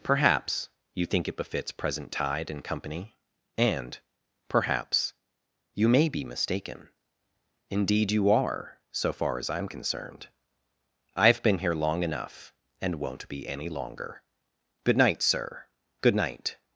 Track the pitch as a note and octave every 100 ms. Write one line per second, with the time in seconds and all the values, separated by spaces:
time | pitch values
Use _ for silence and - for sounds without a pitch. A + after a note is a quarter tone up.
0 | - C#3 C#3+ C#2 - - - _ _ F2+
1 | F2 F#2+ E2+ - - D2 - - D#2 D2
2 | C#2+ - C#2+ D2 D#2+ D2+ - D#2 D2 D#2+
3 | G#2+ _ _ _ _ - A#2 D2+ B1 -
4 | _ _ _ _ _ B2 A2 B2+ - -
5 | - _ _ _ _ _ _ - A2+ B2
6 | D#3+ D#2+ B1+ A#1+ - F#2+ - B1+ - _
7 | _ _ _ _ _ _ _ G2 F#2+ G#2+
8 | G#2 G#2+ G2+ A2+ A2 G1+ - - _ -
9 | F2 - D2+ B1+ B1 D#2+ G2 C2+ - -
10 | - - - _ _ _ _ _ _ _
11 | _ - G#2+ A#2+ A2+ F#2 F2+ D#2+ D#2 E2+
12 | E2+ D2 - - - _ _ _ F#2+ D#2+
13 | C#2 C2+ - C#2+ C#2 C#2 D#2+ D2 B1 A1
14 | G1+ - _ _ _ _ _ _ - A#2
15 | A#2+ E2 - C#2 G#1+ - - _ _ _
16 | B2+ G#2 D2+ A#1+ - - _